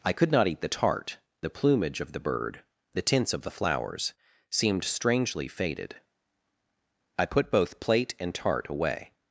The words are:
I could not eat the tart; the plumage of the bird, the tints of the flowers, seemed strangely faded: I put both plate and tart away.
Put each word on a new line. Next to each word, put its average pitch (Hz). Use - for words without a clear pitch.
I 95
could 165
not 120
eat 80
the 80
tart; -
the 80
plumage 104
of 139
the 76
bird, 58
the 90
tints 127
of 73
the -
flowers, 64
seemed 98
strangely 117
faded: -
I 90
put -
both 95
plate 117
and 87
tart -
away. 73